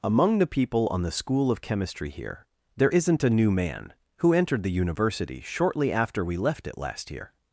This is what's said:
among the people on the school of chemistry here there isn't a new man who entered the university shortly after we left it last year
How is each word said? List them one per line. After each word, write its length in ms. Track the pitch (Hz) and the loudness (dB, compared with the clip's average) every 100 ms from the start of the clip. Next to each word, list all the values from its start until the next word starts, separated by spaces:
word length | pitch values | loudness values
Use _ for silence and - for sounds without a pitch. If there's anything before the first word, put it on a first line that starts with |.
among 360 | - 113 185 220 | 2 4 4 2
the 80 | 180 | 0
people 400 | - 127 - 113 | 0 0 0 0
on 160 | 90 | 0
the 80 | 87 | -2
school 400 | - - 135 135 | -4 -2 0 0
of 100 | 113 | -2
chemistry 480 | - 104 95 - 73 | -2 -2 -2 -6 -10
here 380 | - 53 - _ _ _ | -8 -10 -12 _ _ _
there 140 | - 131 | 2 4
isn't 340 | 175 170 160 | 4 4 2
a 80 | 127 | 4
new 220 | 113 110 | 4 4
man 420 | 92 87 55 55 - _ _ | 2 0 -6 -14 -20 _ _
who 120 | 170 | 2
entered 320 | 170 180 127 | 4 2 -2
the 80 | 95 | 0
university 720 | 90 87 78 110 - 73 64 | 0 0 0 -2 -2 -8 -8
shortly 500 | - - 175 151 139 | -12 -2 -2 0 0
after 320 | 110 113 104 | 0 0 -2
we 140 | 87 87 | -2 -2
left 300 | 120 160 - | -2 -4 -10
it 100 | - | -8
last 340 | 69 - - | -10 -10 -12
year 220 | 69 - _ _ | -14 -14 _ _